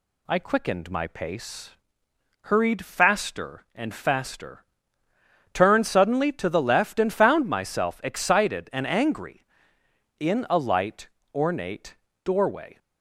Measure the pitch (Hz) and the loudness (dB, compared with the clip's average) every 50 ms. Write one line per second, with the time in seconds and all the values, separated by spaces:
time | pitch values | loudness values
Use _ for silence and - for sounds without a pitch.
0 | _ _ _ _ _ - 160 180 - - - 262 - - 98 90 80 85 92 85 | _ _ _ _ _ -4 -4 -4 -2 -2 -2 -2 -2 -2 -6 -4 -6 -6 -4 -4
1 | 82 82 _ - 87 80 92 117 - - - - - - - _ _ _ _ _ | -4 -6 _ -8 -8 -8 -6 -10 -12 -14 -14 -16 -16 -18 -20 _ _ _ _ _
2 | _ _ _ _ _ _ _ _ _ - 208 214 226 226 226 185 - - - - | _ _ _ _ _ _ _ _ _ 2 2 4 4 2 0 -2 -6 -12 2 4
3 | 180 190 208 196 - - - - 82 69 71 - _ _ _ - 117 113 - - | 4 4 4 2 -4 -10 -8 -8 -10 -10 -10 -18 _ _ _ -8 -8 -8 -8 -2
4 | - 151 139 131 127 - - - 80 67 65 - _ _ _ _ _ _ _ _ | 0 0 0 0 -2 -8 -12 -14 -14 -16 -16 -18 _ _ _ _ _ _ _ _
5 | _ _ _ _ _ _ _ _ _ _ _ - 180 196 208 220 220 - - 190 | _ _ _ _ _ _ _ _ _ _ _ 4 6 6 6 4 2 2 4 4
6 | 196 208 240 262 277 294 277 - - 180 156 170 139 120 120 160 208 - - - | 4 4 2 0 0 -2 -2 -2 -4 0 0 2 2 4 2 2 2 0 0 -2
7 | 220 226 - - 214 233 294 339 269 185 117 95 92 - - 113 92 87 - - | 0 0 4 4 4 6 6 2 0 0 -2 -4 -4 -4 -4 -2 -2 -2 -4 -6
8 | - 131 - - - - - 196 214 175 104 87 85 - - 131 135 127 156 208 | -10 -8 -8 -6 0 2 2 2 2 0 -2 -6 -8 -8 -8 -6 -4 -2 -2 0
9 | 277 320 254 110 92 73 - _ _ _ _ _ _ _ _ _ _ _ _ _ | 0 0 -2 -4 -10 -14 -14 _ _ _ _ _ _ _ _ _ _ _ _ _
10 | _ _ _ _ 147 160 196 254 247 - 170 170 135 113 92 90 95 110 - - | _ _ _ _ -4 -2 -2 -2 -2 0 -2 0 2 2 0 0 0 -2 -8 -14
11 | - _ _ _ _ _ - 139 147 170 175 123 87 90 104 - - - - _ | -20 _ _ _ _ _ -4 -2 -2 -2 -2 -4 -6 -8 -10 -12 -14 -20 -20 _
12 | _ _ _ _ _ - 185 196 196 147 98 82 73 - - _ _ _ _ _ | _ _ _ _ _ -2 0 2 0 0 -2 -8 -14 -16 -20 _ _ _ _ _